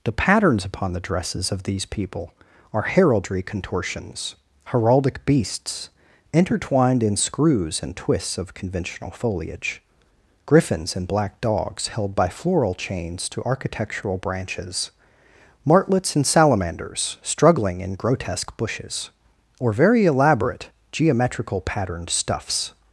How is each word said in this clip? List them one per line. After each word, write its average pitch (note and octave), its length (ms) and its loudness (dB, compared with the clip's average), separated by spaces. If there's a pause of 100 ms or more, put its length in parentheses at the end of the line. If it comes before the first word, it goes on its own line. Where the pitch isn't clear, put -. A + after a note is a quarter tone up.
The - 80 -2
patterns F#3 540 2
upon F#2+ 280 -6
the F2 60 -6
dresses F2+ 520 -6
of F#2 120 -4
these G2 220 -4
people F#2 480 -8 (400)
are G#2+ 200 -2
heraldry G#2+ 500 4
contortions - 880 -6 (360)
heraldic B2+ 580 2
beasts - 640 -2 (420)
intertwined C3 720 2
in G#2 120 2
screws A2 680 0
and C2+ 120 -8
twists - 420 -2
of F2+ 160 -8
conventional F2+ 580 -8
foliage, - 720 -6 (640)
griffins G2+ 480 4
and F#2 140 -4
black G2+ 320 -2
dogs F#2+ 480 -2
held G2+ 260 -4
by F#2 140 2
floral C#3+ 460 0
chains F2 560 -8
to A2 120 -6
architectural G#2+ 760 -4
branches, F#2 720 -6 (760)
martlets F#3 500 4
and C#3+ 120 2
salamanders A2 960 2
struggling A2 580 4
in F#2+ 140 -6
grotesque - 640 -4
bushes, - 540 -8 (480)
or A#2+ 140 0
very G3+ 320 4
elaborate C#3 640 2 (240)
geometrical A#2+ 680 0
patterned E2+ 500 -6
stuffs. - 640 -4 (200)